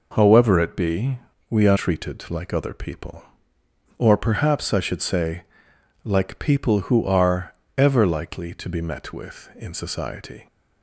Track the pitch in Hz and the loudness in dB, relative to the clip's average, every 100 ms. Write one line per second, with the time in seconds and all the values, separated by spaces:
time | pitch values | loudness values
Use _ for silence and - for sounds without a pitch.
0 | _ - 104 113 120 90 85 - 85 85 | _ 2 8 8 6 2 2 -2 -2 -2
1 | 127 123 _ _ _ 110 104 98 - 82 | -4 -6 _ _ _ 2 4 4 0 -4
2 | - 67 - 82 90 85 - - - 80 | -6 -12 -8 -8 -4 -4 -4 -8 -10 -10
3 | - 80 - _ _ _ _ _ _ _ | -14 -16 -20 _ _ _ _ _ _ _
4 | 120 104 123 107 151 147 - 98 - 85 | 2 4 2 0 0 -2 -2 -2 -2 -6
5 | - 90 82 85 _ _ _ _ _ _ | -2 -2 -2 -6 _ _ _ _ _ _
6 | 113 98 95 - - 143 - 104 - 120 | -2 0 0 -4 -2 0 2 0 2 0
7 | - 92 90 90 90 _ _ - 143 135 | 2 2 2 0 -6 _ _ 0 2 4
8 | 98 78 82 - 85 80 - 85 82 69 | 2 0 -6 -10 -10 -10 -6 -6 -6 -8
9 | - 76 90 - - - 85 85 85 - | -10 -12 -14 -16 -20 -14 -12 -10 -8 -8
10 | 64 50 - - _ _ _ _ | -8 -10 -14 -18 _ _ _ _